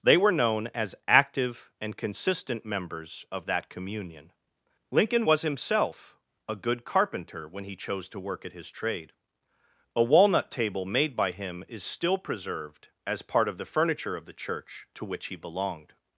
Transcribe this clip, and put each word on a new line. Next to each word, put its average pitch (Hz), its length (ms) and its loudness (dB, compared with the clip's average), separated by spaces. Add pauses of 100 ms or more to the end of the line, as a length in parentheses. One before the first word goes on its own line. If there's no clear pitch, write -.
They 135 140 8
were 202 140 6
known 113 360 2
as 110 280 -4 (120)
active 127 600 2 (100)
and 107 160 -6
consistent 113 680 -2
members 85 680 -6
of 92 140 -6
that 90 240 -2
communion. 92 640 -8 (560)
Lincoln 220 380 2
was 156 160 6
himself 151 760 -2 (300)
a 110 80 -4
good 117 300 0
carpenter 90 640 -2
when 98 180 -8
he 98 100 -8
chose 95 340 -6
to 104 100 -8
work 92 260 -6
at 90 80 -8
his 87 180 -14
trade; 101 400 -6 (880)
a 117 60 6
walnut 165 460 6
table 95 360 -2
made 127 320 0
by 98 140 2
him 90 360 -8
is 110 160 -10
still 180 340 -2
preserved 90 680 -8 (180)
as 104 160 -4
part 110 280 2
of 92 80 -6
the 95 100 -6
furniture 156 480 0
of 80 100 -10
the 87 60 -16
church - 600 -10
to - 100 -10
which 95 220 -6
he 95 100 -8
belonged. 85 560 -6 (260)